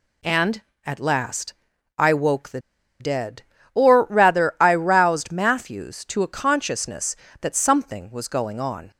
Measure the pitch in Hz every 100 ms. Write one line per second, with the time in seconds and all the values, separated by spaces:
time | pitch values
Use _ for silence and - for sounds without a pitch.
0 | _ _ 175 165 180 220 _ _ - 143
1 | 143 139 120 - - _ _ _ _ -
2 | 156 151 147 139 - 131 _ _ _ _
3 | 151 135 110 - _ _ _ 220 262 247
4 | 226 208 190 175 165 _ 175 175 170 190
5 | 175 160 - 170 208 254 - 104 71 -
6 | - 208 185 - 269 294 - 123 - -
7 | - - - - 160 - - 285 - -
8 | 98 120 - 135 110 107 135 95 95